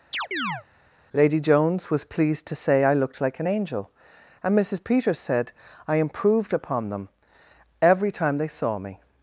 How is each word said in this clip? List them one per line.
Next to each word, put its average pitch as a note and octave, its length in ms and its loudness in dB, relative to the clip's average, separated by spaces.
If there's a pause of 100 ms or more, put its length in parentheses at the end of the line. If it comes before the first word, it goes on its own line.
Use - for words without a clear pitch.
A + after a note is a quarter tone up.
(1120)
Lady D3+ 280 4
Jones D#3 500 2
was D3 140 -2
pleased D#3 420 -2
to D#3 80 -6
say C3+ 300 2
I C#3 80 4
looked C3+ 280 -2
like C3 200 -4
an E3 80 -2
angel: F3+ 440 -4 (520)
And G3 120 0
Missus G3+ 240 0
Peters A#3 400 0
said, B2 340 -2 (340)
I D#3 80 0
improved G3+ 580 0
upon A#2+ 380 -4
them G2 180 -8 (720)
every F#3 300 4
time D3 260 -2
they D3+ 120 -4
saw A2+ 280 -2
me. G2 220 -10 (240)